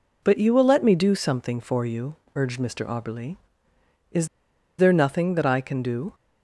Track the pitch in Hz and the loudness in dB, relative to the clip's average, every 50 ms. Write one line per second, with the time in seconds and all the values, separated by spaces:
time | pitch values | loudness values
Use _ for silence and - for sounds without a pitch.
0 | _ _ _ _ _ 196 202 - 214 226 233 262 262 254 277 302 339 226 190 156 | _ _ _ _ _ 0 2 2 2 2 4 4 4 4 4 4 4 4 4 4
1 | 185 202 202 - - - 135 123 - - 120 120 - - 131 123 120 117 113 113 | 4 0 0 0 -2 -4 -4 -4 -4 -6 -6 -6 -4 -4 -2 -2 -2 -4 -6 -6
2 | 123 139 156 _ _ _ _ 143 135 123 123 127 127 113 - - 107 - 117 117 | -8 -10 -12 _ _ _ _ -4 -4 -4 -2 -4 -6 -6 -4 -8 -8 -6 -6 -8
3 | 110 117 113 117 117 135 190 - _ _ _ _ _ _ _ _ _ _ _ _ | -8 -8 -10 -10 -10 -10 -12 -14 _ _ _ _ _ _ _ _ _ _ _ _
4 | _ _ - 175 160 160 _ _ _ _ _ _ _ _ _ - 185 185 180 165 | _ _ -4 -4 -4 -4 _ _ _ _ _ _ _ _ _ 4 4 4 6 4
5 | 143 135 - 180 170 180 180 165 147 139 127 131 131 - 143 131 123 127 120 120 | 2 2 0 -2 -2 -2 -2 0 0 0 0 0 -2 -4 -6 -4 -4 -4 -6 -6
6 | 143 208 - _ _ _ _ _ | -8 -10 -12 _ _ _ _ _